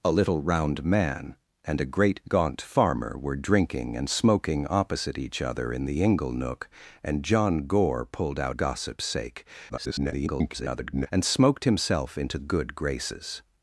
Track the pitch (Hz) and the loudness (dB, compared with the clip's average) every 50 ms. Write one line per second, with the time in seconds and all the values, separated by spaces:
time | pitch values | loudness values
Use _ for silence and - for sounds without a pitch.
0 | - 87 80 95 95 98 87 78 71 85 85 82 78 73 71 71 69 82 98 104 | 2 4 4 4 4 4 2 0 2 2 2 2 2 0 0 0 0 2 2 2
1 | 92 73 65 - 64 - - _ _ _ _ _ _ - 76 69 71 65 67 90 | 2 0 -2 -6 -8 -12 -14 _ _ _ _ _ _ -4 -2 -2 -2 -2 2 4
2 | 104 101 95 - _ - - 92 82 76 65 - - - - 139 113 87 67 58 | 4 4 4 0 _ 0 2 2 2 2 -2 -6 -12 0 2 4 4 4 2 0
3 | 57 55 58 64 67 69 69 71 71 95 104 101 87 - - 65 60 60 58 60 | -4 -6 -8 -6 -4 -4 -4 -4 2 4 4 4 4 2 -2 -6 -6 -4 -4 -4
4 | 69 69 - - - 113 107 98 - - 78 71 71 69 90 98 95 _ 82 - | -4 -2 0 4 4 6 4 4 2 0 -2 -2 0 0 0 0 0 _ -2 -4
5 | - - - - 67 62 - - 67 62 58 58 62 60 60 64 67 71 71 76 | -4 -4 -4 -6 -8 -6 -4 -4 -4 -4 -4 -4 -4 -4 -4 -4 -4 -2 0 2
6 | 92 107 101 82 73 64 62 62 65 62 64 _ - _ - - - - - _ | 4 4 4 2 0 -4 -4 -4 -4 -6 -6 _ -12 _ -16 -20 -20 -20 -20 _
7 | - 73 73 73 71 90 110 110 107 101 85 78 69 69 95 104 95 76 64 60 | -6 -4 -4 -4 0 2 2 4 4 2 2 0 0 2 2 2 4 2 0 -2
8 | 62 - - - 92 73 69 71 69 65 65 64 - 69 64 - - - 60 - | -6 -8 -4 -4 -4 -2 -2 -2 -4 -4 -2 -2 -2 -2 -2 -4 -8 -8 -8 -8
9 | - - - 65 58 60 _ - - - - - - - - 67 - - - - | -6 -4 -4 -4 -6 -6 _ -16 -20 -18 -20 -20 -14 -10 -10 -8 -6 -6 -4 -2
10 | 69 71 - 69 71 - 73 67 78 73 - - - - 62 64 65 - - 65 | -2 -2 0 -2 -2 -2 0 0 -2 -2 -2 -6 -6 -4 -4 -4 -6 -4 -4 -4
11 | 67 - - 92 - - - - 131 139 139 - - 131 110 92 - - 95 76 | -4 0 0 0 0 2 4 6 6 6 4 4 2 2 2 2 2 0 0 0
12 | 65 65 - 71 71 67 - 73 69 71 95 82 65 64 71 - 78 71 67 62 | 0 -4 -4 -4 -4 -4 -4 -6 -2 0 0 0 0 -2 -6 -4 -4 -2 -2 -4
13 | - - - - - - - - _ _ _ _ | -6 -8 -10 -10 -12 -12 -14 -14 _ _ _ _